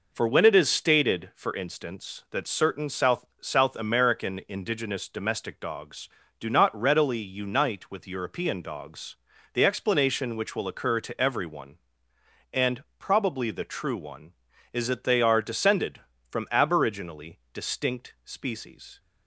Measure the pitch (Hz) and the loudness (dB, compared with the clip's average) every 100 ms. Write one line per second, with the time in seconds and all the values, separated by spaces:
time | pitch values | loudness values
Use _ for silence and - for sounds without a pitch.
0 | _ - 113 135 220 196 143 - - 156 | _ -2 2 6 8 8 4 0 2 4
1 | 123 92 95 _ 113 - 90 - 85 95 | 4 0 -4 _ -6 -6 -8 -8 -10 -10
2 | - - _ - - - 160 - 147 - | -14 -16 _ -8 -4 0 0 0 -6 2
3 | 131 120 _ _ - 135 135 - 107 120 | 2 2 _ _ 0 2 2 0 0 2
4 | 123 113 104 95 - 98 92 113 113 98 | 2 2 -4 -6 -6 -8 -6 -6 -4 -6
5 | - 101 104 110 - - 87 73 76 - | -6 -4 -2 -4 -6 -10 -8 -8 -12 -16
6 | - _ _ _ 113 135 196 107 123 151 | -18 _ _ _ 0 4 2 2 2 4
7 | 147 120 101 95 101 117 143 101 - 92 | 2 -2 -6 -8 -2 0 0 -2 -12 -14
8 | 90 92 90 - 175 98 82 76 73 80 | -8 -6 -6 -4 -4 -4 -6 -10 -12 -14
9 | - - _ _ _ 123 156 196 - 165 | -16 -16 _ _ _ 2 2 2 0 2
10 | 135 - 123 113 113 117 95 - 127 117 | 2 0 -4 -4 -6 -4 -6 -4 -2 -2
11 | - - 131 120 85 76 69 78 _ _ | -4 -2 -2 -2 -8 -10 -16 -20 _ _
12 | _ _ _ _ _ 131 127 123 - _ | _ _ _ _ _ 0 0 -2 -10 _
13 | - 202 196 135 117 92 85 - 147 110 | 2 2 2 -2 -4 -4 -6 -4 -4 -4
14 | 76 69 78 _ _ _ _ 120 117 120 | -6 -14 -18 _ _ _ _ -4 -2 -2
15 | - 123 117 113 110 110 196 202 78 - | 2 4 6 4 2 2 4 4 0 -6
16 | _ _ _ 117 107 120 147 170 123 101 | _ _ _ -6 0 2 4 4 2 0
17 | 90 76 80 85 _ 104 - - 135 123 | -10 -10 -14 -18 _ -10 -8 -4 -2 -4
18 | - _ - - 127 113 - - - - | -10 _ -20 -10 -8 -8 -12 -20 -20 -20
19 | _ _ | _ _